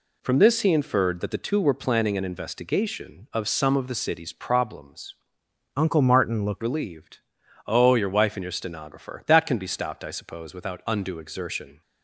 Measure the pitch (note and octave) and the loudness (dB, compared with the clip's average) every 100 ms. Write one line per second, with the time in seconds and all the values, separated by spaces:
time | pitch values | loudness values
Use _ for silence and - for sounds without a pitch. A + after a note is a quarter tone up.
0 | _ _ - C3+ G#3+ A#3 G3+ D#3 - G#2 | _ _ 0 4 4 4 2 2 2 0
1 | F#2 F2+ F#2+ G#2 - G#3 D#3+ B2+ - A2+ | 2 0 -4 -6 -2 2 2 0 0 2
2 | A2 G2 F#2+ F2+ E2+ - E2+ E3+ A3 - | 2 0 -4 -6 -8 -10 -4 -2 -2 -6
3 | D2 D#2 A2 - - - C3+ C#3 B2+ A#2+ | -12 -16 -6 -4 -2 0 2 0 -2 -6
4 | - E2+ E2 - - B2 A#2+ E2 C#2+ D2 | -4 -6 -8 -14 0 2 2 -6 -18 -18
5 | - - _ _ _ _ _ - D#3 D#3+ | -20 -20 _ _ _ _ _ -2 2 4
6 | C3 B2+ F2+ A2+ G2+ G2+ A2+ D#3 A2 D#2+ | 6 6 4 0 -2 -2 -2 -2 -6 -10
7 | _ - _ _ _ - - A2+ B2 B2 | _ -20 _ _ _ -18 0 4 6 6
8 | G2 G2 G#2+ - F2+ - F2+ E2 D2+ - | 2 2 2 0 -6 -6 -8 -10 -12 -14
9 | - - - D#3+ - A#2+ F2+ - D#2+ - | -14 -12 4 4 6 -2 -2 -6 -6 -6
10 | D#2+ - - F2 D#2+ F2+ F#2+ F2+ - G#2+ | -10 -10 -12 -12 -10 -8 -8 -6 -4 -2
11 | F#2 E2 D#2+ - F2 - C#2 C#2+ _ _ | -2 -8 -8 -8 -6 -8 -10 -20 _ _